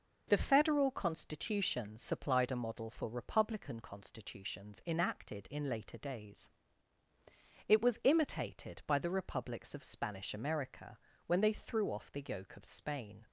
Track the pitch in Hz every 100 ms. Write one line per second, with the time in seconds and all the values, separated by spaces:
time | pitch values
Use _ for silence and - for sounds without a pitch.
0 | _ _ - 202 - 277 302 294 277 -
1 | 175 160 - 151 - 208 190 - 107 107
2 | - - - 127 127 123 117 - 113 -
3 | 117 120 - 214 208 110 - 113 - 104
4 | - - - 101 95 98 101 104 - 165
5 | 180 - - 104 - 147 143 113 - -
6 | 139 120 104 - - _ _ _ _ _
7 | _ _ - - - - - 208 247 -
8 | 262 330 294 - 113 - 107 85 - 143
9 | 170 - - 143 - 120 - 143 - -
10 | 113 101 - 104 135 156 131 - 98 107
11 | _ _ - 175 214 214 - 220 190 107
12 | - 143 139 101 98 - - - - 143
13 | 104 101 -